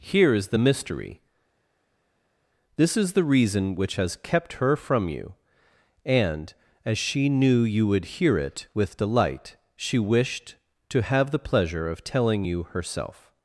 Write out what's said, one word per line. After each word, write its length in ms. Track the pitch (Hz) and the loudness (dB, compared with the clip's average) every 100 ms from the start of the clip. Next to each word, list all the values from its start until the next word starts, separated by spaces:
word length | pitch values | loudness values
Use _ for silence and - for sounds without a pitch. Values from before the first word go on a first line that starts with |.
Here 300 | - 196 170 | 0 4 6
is 140 | 107 95 | 4 2
the 100 | |
mystery, 640 | 113 127 139 - 69 50 - _ _ _ _ _ _ _ _ _ _ _ _ _ _ _ - | 2 2 0 -4 -10 -10 -16 _ _ _ _ _ _ _ _ _ _ _ _ _ _ _ 0
this 200 | 165 226 | 2 2
is 160 | 190 | 0
the 100 | 196 | 2
reason 520 | 160 135 113 101 95 | 4 4 4 2 -2
which 220 | 90 95 - | -2 -4 -2
has 200 | 90 - | -4 -4
kept 380 | - 170 - | -2 -2 -2
her 200 | - 135 | -4 0
from 320 | 143 - 127 90 | 0 0 -2 -2
you, 280 | 65 50 - _ _ _ _ _ _ | -6 -10 -18 _ _ _ _ _ _
and 480 | - 127 95 78 78 _ _ _ | -2 0 0 -4 -10 _ _ _
as 140 | - 110 | -4 -4
she 320 | - 143 143 | -2 0 0
knew 340 | 135 135 123 | 4 4 4
you 240 | 117 107 107 | 2 0 2
would 200 | 98 85 - | 0 -2 -2
hear 220 | 170 92 | 0 2
it 280 | 69 - - | -2 -8 -8
with 260 | 107 101 - | -4 -4 -2
delight, 580 | 104 120 85 67 - _ _ | 0 2 0 -4 -16 _ _
she 240 | _ - 127 | _ -4 -2
wished 560 | 101 117 123 - - - _ _ _ | 2 0 0 -8 -16 -20 _ _ _
to 120 | 131 | -4
have 300 | 104 135 139 | 0 0 0
the 80 | 147 | -4
pleasure 500 | - 117 85 85 82 | 0 0 0 -4 -6
of 140 | 82 | -6
telling 400 | - 135 117 107 | -6 -2 0 0
you 220 | 90 87 | -2 -4
herself. 680 | 82 92 85 - 52 - _ _ | -4 -8 -6 -8 -10 -12 _ _